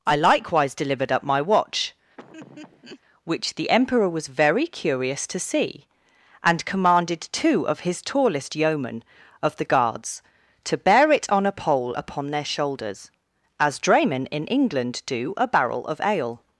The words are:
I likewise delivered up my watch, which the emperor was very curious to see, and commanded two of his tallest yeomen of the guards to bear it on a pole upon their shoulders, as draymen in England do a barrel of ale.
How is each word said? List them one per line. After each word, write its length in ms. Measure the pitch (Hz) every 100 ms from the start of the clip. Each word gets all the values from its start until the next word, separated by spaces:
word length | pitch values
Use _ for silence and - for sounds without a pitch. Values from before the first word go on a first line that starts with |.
| -
I 80 |
likewise 580 | 147 170 294 - 165 139
delivered 380 | - 143 131 131
up 100 | 131
my 220 | 139 139
watch, 500 | 151 208 - - - _ _ - - 320 - 294 302 _ - - _ _ -
which 300 | 165 - -
the 140 | 165
emperor 380 | 220 254 247 190
was 200 | 160 147
very 380 | 131 151 202 330
curious 640 | - 165 131 127 139 -
to 100 | 180
see, 480 | - 302 233 - _ _ _ _ _ -
and 220 | - 165
commanded 640 | - 190 180 175 170 170 -
two 340 | - 320 233 -
of 120 | 151
his 220 | 180 175
tallest 540 | - 277 254 143 - 151
yeomen 480 | 156 156 123 117 _ _ - _
of 160 | 156 -
the 80 | 156
guards 560 | 139 117 - - - _ _ _ _
to 140 | - 156
bear 340 | 185 226 302
it 180 | 294 -
on 160 | 196 196
a 60 |
pole 420 | 196 - 139 123
upon 340 | 123 - - 143
their 160 | 147
shoulders, 680 | 147 - 147 135 110 98 - _ _ _ _ _
as 220 | 147 -
draymen 480 | - 240 277 131 131
in 180 | 151 156
England 560 | 262 254 143 123 - -
do 280 | 123 123 -
a 120 | 247
barrel 360 | 160 123 120 -
of 120 | 156
ale. 420 | 196 202 120 120 _